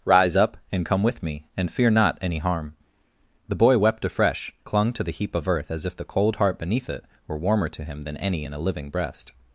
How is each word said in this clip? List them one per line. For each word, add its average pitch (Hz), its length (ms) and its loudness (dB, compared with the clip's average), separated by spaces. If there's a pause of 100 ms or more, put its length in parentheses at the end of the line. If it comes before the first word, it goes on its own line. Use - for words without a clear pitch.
"Rise 92 320 6
up 98 220 4 (140)
and 92 120 0
come 95 200 2
with 117 180 -2
me, 76 240 -6 (100)
and 90 160 -2
fear 120 200 2
not 107 300 4
any 85 180 -2
harm." 80 360 -2 (720)
The 104 80 -4
boy 117 220 4
wept 107 260 2
afresh, 92 480 -2 (120)
clung 104 280 0
to - 100 -8
the 82 80 -2
heap 95 240 -6
of 82 140 -2
earth 82 240 -2
as 80 140 -6
if 87 100 -4
the - 80 -10
cold 104 320 0
heart 98 240 0
beneath 104 280 -4
it 69 160 -8 (220)
were 78 100 -6
warmer 90 340 0
to - 140 -10
him 73 180 -8
than 73 160 -8
any 87 260 -4
in 71 100 -10
a 73 60 -8
living 78 320 -4
breast. 78 420 -6 (220)